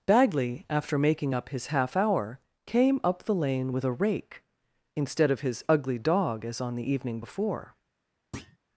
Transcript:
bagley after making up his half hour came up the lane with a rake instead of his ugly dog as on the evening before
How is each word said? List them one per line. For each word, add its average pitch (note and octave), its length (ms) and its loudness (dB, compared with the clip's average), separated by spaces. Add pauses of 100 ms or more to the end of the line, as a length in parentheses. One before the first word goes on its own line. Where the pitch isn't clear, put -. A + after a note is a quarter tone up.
bagley E3 600 4
after D3 300 -2
making C#3+ 380 2
up B2 160 -4
his C3 180 -8
half C#3 280 0
hour D#3 440 0 (260)
came C4 380 2
up F3+ 200 0
the G#3 120 0
lane C3 380 0
with B2+ 120 -2
a C3 80 0
rake F3 520 -4 (520)
instead D3 360 2
of C3+ 80 0
his B2+ 280 -4
ugly C3+ 300 2
dog B2+ 460 0
as A#2 160 -8
on B2 160 -4
the A#2+ 140 -4
evening B2 300 -2
before E3+ 580 -6 (1000)